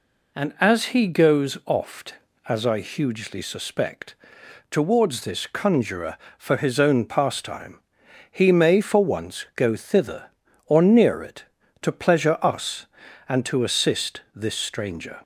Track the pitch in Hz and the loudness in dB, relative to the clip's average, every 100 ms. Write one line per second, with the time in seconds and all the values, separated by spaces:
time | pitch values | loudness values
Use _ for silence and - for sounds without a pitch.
0 | _ _ _ 147 147 - 190 226 - 254 | _ _ _ -8 -8 2 2 2 0 0
1 | 202 156 160 147 139 - - - - - | 0 4 6 6 0 -6 -4 -4 -4 -16
2 | - - _ _ - 113 117 107 95 - | -20 -20 _ _ -6 -2 0 -2 -6 -4
3 | 139 110 107 95 - - - - - - | -4 -4 -10 -12 -10 -10 -8 -4 -6 -6
4 | - _ - - - - _ 156 156 233 | -20 _ -20 -20 -20 -20 _ -4 0 2
5 | 208 120 104 90 - - 208 156 98 92 | 0 -2 -8 -10 -8 -2 0 0 -2 -6
6 | 80 - - _ - 135 143 123 147 131 | -8 -10 -20 _ -4 -2 0 2 4 2
7 | 107 - 139 - - - - - _ _ | 0 -2 -2 -4 -12 -14 -14 -20 _ _
8 | _ - _ - 185 175 165 196 - 208 | _ -20 _ 2 4 6 6 4 4 2
9 | 202 85 87 - - - 123 107 - 202 | 2 -2 -6 -14 -14 -2 0 0 0 0
10 | 117 120 - _ _ _ _ 156 180 233 | 0 -10 -16 _ _ _ _ 4 6 6
11 | 165 82 76 - - _ _ _ - - | 6 2 -10 -16 -20 _ _ _ -6 -2
12 | - 170 151 160 - - - - - _ | 2 2 2 0 -2 -2 -10 -12 -18 _
13 | - - - 131 123 135 117 - 160 120 | -20 -20 -4 -2 -2 -2 -2 0 0 -2
14 | - - _ 101 107 - - - 101 82 | -6 -12 _ -8 -6 -6 -8 -8 -8 -8
15 | - - | -12 -16